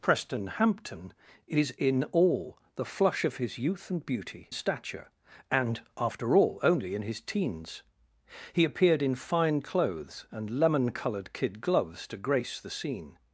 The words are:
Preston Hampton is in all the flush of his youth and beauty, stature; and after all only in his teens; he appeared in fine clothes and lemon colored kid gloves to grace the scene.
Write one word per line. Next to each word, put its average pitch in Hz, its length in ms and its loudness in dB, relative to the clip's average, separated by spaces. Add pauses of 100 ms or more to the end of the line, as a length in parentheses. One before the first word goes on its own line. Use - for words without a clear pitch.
Preston 120 460 0
Hampton 92 640 0 (320)
is 151 260 0
in 135 340 2
all 170 520 2 (180)
the 123 100 -4
flush - 380 0
of 151 140 -2
his 117 220 -4
youth 175 320 -2
and 170 120 -2
beauty, 92 480 -6
stature; - 600 -6 (400)
and 123 300 0 (160)
after 120 400 0
all 139 260 4
only 117 320 2
in 107 60 -2
his 107 200 -6
teens; 117 600 -4 (720)
he 165 120 4
appeared 160 360 4
in 135 140 2
fine 156 480 2
clothes 95 680 -2
and 110 200 -6
lemon 139 400 4
colored 104 420 -6
kid 110 300 -4
gloves 101 460 0
to 107 100 -8
grace 123 420 -2
the - 80 -14
scene. 90 480 -8 (160)